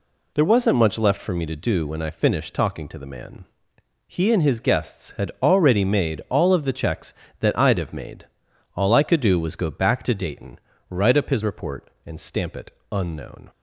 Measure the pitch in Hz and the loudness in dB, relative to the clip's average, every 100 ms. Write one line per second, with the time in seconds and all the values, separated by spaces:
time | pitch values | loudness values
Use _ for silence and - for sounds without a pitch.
0 | _ _ _ - 160 240 240 131 110 - | _ _ _ 0 4 4 4 4 4 4
1 | 107 98 - 87 80 78 120 95 76 78 | 0 0 -4 -2 -2 -2 0 0 0 -4
2 | 78 - 131 85 - - 107 - 76 76 | -6 0 0 0 -4 -2 -2 -2 -10 -10
3 | 67 64 50 - - _ _ _ _ _ | -12 -12 -14 -16 -20 _ _ _ _ _
4 | _ - 196 220 147 117 - 87 - - | _ -2 2 4 2 2 0 0 -2 -14
5 | - - 98 - 139 190 156 104 95 101 | -12 -6 -6 0 2 4 4 4 2 2
6 | 82 78 - 139 180 180 139 - 92 80 | 0 -4 -2 0 2 2 0 -2 -2 -2
7 | - - - _ 107 - 131 101 76 78 | -8 -18 -20 _ -2 2 2 2 -2 -8
8 | 57 53 - _ _ _ _ - 98 120 | -10 -14 -20 _ _ _ _ -2 2 2
9 | 151 160 117 90 80 - 82 73 95 123 | 2 2 4 2 0 -4 -6 0 0 0
10 | - 104 87 71 65 64 _ _ _ 90 | -2 -4 -4 -8 -14 -18 _ _ _ 0
11 | 104 135 - 120 104 - 80 69 _ _ | 2 2 0 -2 -2 -4 -8 -8 _ _
12 | - 80 - - 87 67 - _ _ 101 | -14 -10 -6 -4 -4 -8 -14 _ _ -4
13 | 87 78 55 - 50 _ | -4 -6 -10 -16 -20 _